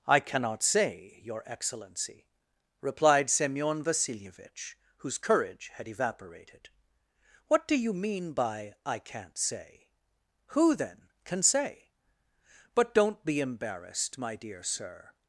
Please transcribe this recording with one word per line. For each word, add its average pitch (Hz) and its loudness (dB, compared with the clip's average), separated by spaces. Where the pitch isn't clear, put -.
"I 143 8
cannot 123 -2
say, 104 0
your 110 -8
Excellency," 107 -8
replied 143 4
Semyon 147 0
Vasilyevich, 110 -4
whose - -6
courage 110 2
had 110 0
evaporated. 101 -4
"What 311 4
do 311 2
you 226 0
mean 180 -4
by? 107 -4
"I 123 -2
can't 95 -12
say'? - -6
Who, 320 4
then, 117 -8
can 185 -2
say? - 0
But 240 2
don't 208 4
be 151 0
embarrassed, 107 -6
my 117 -6
dear 98 -14
sir. 87 -10